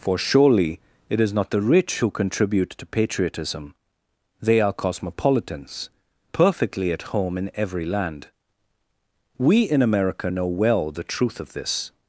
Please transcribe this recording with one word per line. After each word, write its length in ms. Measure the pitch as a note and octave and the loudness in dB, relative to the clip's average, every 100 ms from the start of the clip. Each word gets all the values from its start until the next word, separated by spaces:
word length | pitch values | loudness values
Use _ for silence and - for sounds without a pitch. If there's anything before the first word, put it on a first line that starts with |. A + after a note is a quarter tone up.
For 160 | - F#2 | 0 -2
surely 600 | - C3+ C#3 A2 D#2+ E2 _ _ _ | 2 6 6 4 2 -4 _ _ _
it 100 | A2 | -2
is 100 | G#2+ | 0
not 200 | G#2 G2 | 0 -2
the 100 | G#2 | -2
rich 380 | G#2+ F3 F3 - | 2 2 2 -2
who 120 | A2 | -2
contribute 600 | - G2 - G#2 G2+ F2+ | 0 -4 0 0 2 -2
to 160 | - | -6
patriotism. 880 | - A2+ A2 - F2 - D#2 D2+ D2 _ _ _ _ _ _ _ | -6 -2 -2 -2 -2 -4 -8 -8 -12 _ _ _ _ _ _ _
They 200 | G#2+ A2+ | 2 2
are 100 | G#2 | 2
cosmopolitans, 1160 | - F#2+ F2 F2+ - C#3 C3 - D2+ C2+ - - _ _ _ _ | 0 -4 -4 -8 -2 2 2 -2 -12 -10 -14 -14 _ _ _ _
perfectly 600 | - F3+ - A2+ - F2+ | 2 2 2 -4 0 -2
at 180 | E2 - | -2 -4
home 260 | G#2+ F#2 F2+ | -4 -2 -4
in 140 | F#2+ | -6
every 320 | - G2+ F2+ | -4 -4 -4
land. 440 | E2 G2+ F2 D2+ - _ _ _ _ _ _ _ _ _ _ - | -2 -2 -4 -6 -16 _ _ _ _ _ _ _ _ _ _ 0
We 240 | C3 A3 | 4 4
in 180 | G3 C#3+ | 4 2
America 480 | A#2 G#2 F#2+ - F#2 | 4 2 0 -2 -4
know 220 | F2+ F2+ | -2 -2
well 420 | F2+ A2+ G#2+ D#2 | 2 2 2 0
the 140 | D2+ | -6
truth 340 | - - B2 - | -10 -2 -2 -2
of 140 | D#2+ | -10
this. 400 | C#2+ C2+ - - _ | -8 -6 -6 -8 _